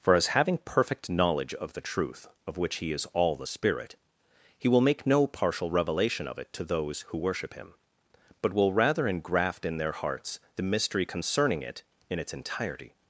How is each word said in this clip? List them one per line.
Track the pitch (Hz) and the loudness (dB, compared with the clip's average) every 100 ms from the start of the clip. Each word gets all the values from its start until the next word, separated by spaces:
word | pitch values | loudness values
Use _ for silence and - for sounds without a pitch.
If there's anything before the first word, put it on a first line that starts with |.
For | - | 6
as | 90 - | 6 6
having | 131 151 180 | 2 2 0
perfect | - - 127 - - | 0 2 2 -2 -2
knowledge | 87 87 73 67 | 2 4 2 -4
of | 78 82 | -8 -8
the | - | -8
truth, | - - 71 62 - _ - | -6 -2 -2 -4 -20 _ -12
of | 80 | -4
which | 87 - | -4 -2
He | 82 | -4
is | 71 - | -4 -4
all | 87 87 | 0 2
the | 71 67 | 0 -8
Spirit, | - 107 65 - - _ _ _ _ _ _ | -2 0 0 -6 -16 _ _ _ _ _ _
He | 123 | 4
will | 123 | 6
make | 135 147 135 | 6 2 2
no | 143 139 | 4 2
partial | - 92 - 85 | 2 0 0 0
revelation | 87 82 80 113 - 71 | 2 2 2 0 -2 -6
of | 60 | -8
it | 64 | -10
to | - | -10
those | 85 85 73 76 - | -2 -2 -2 -6 -8
who | 82 | -2
worship | 90 90 - | -2 -2 -8
Him, | - 90 _ _ _ _ _ _ - | -12 -18 _ _ _ _ _ _ -4
but | 107 | 0
will | 101 98 | 4 4
rather | 98 120 156 127 | 6 2 2 0
engraft | 90 78 87 90 - | -2 0 2 2 -2
in | 87 80 | -4 -2
their | 78 | -4
hearts | - 76 65 - - _ - | -2 -4 -4 -8 -14 _ -6
the | |
mystery | 95 107 - 98 | -2 -2 -2 -2
concerning | 90 87 - - 143 80 | -2 -4 -4 0 0 0
it | 62 - _ _ _ | -4 -12 _ _ _
in | 87 | -6
its | 78 | -6
entirety. | 69 - - 110 67 64 _ | -10 -10 -6 -6 -8 -14 _